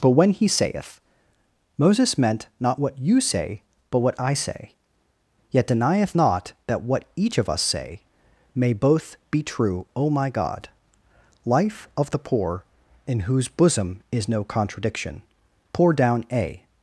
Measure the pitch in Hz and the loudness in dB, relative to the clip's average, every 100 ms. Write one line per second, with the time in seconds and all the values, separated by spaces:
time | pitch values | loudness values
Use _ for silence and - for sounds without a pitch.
0 | 131 127 190 190 208 - 71 - - - | 6 6 4 2 0 0 -2 -4 -12 -20
1 | _ _ _ _ _ _ _ - 156 208 | _ _ _ _ _ _ _ 0 2 4
2 | 247 - 117 110 - _ 123 131 143 131 | 2 2 0 0 -6 _ -2 0 -4 -4
3 | 139 262 - 90 80 104 _ _ _ 127 | 0 2 2 -2 -4 -10 _ _ _ 0
4 | 123 - 127 139 - - - _ _ _ | 0 0 -2 -2 -4 -10 -16 _ _ _
5 | _ _ _ _ _ 131 117 117 123 196 | _ _ _ _ _ 0 2 2 2 2
6 | 202 170 143 92 - _ - 104 117 131 | 0 2 2 0 -6 _ -6 -6 -2 -4
7 | - - 226 - 98 76 - 78 64 87 | -4 -4 -2 0 -2 -2 -2 -4 -8 -16
8 | _ _ _ _ _ 127 123 107 135 160 | _ _ _ _ _ -2 0 2 4 2
9 | - - _ 151 147 - 107 90 - - | 0 -20 _ -4 -4 -2 0 -2 -6 -4
10 | 147 147 135 113 80 - - _ _ _ | -2 -2 -2 -2 -4 -6 -14 _ _ _
11 | _ _ _ _ 117 127 208 - - - | _ _ _ _ 0 2 2 -4 -10 -4
12 | 143 139 - 120 90 90 _ _ _ _ | -2 -4 -2 -2 0 -4 _ _ _ _
13 | - 120 87 131 127 - 170 - 92 92 | -6 -4 0 -2 -2 2 2 2 -4 -8
14 | _ 123 101 110 101 113 104 - 113 - | _ -4 -2 -2 -2 -2 -2 -2 -6 -6
15 | 90 73 _ _ _ _ _ - 175 143 | -10 -12 _ _ _ _ _ 2 2 4
16 | 123 120 - 127 82 - _ _ | 2 2 -2 -4 -4 -8 _ _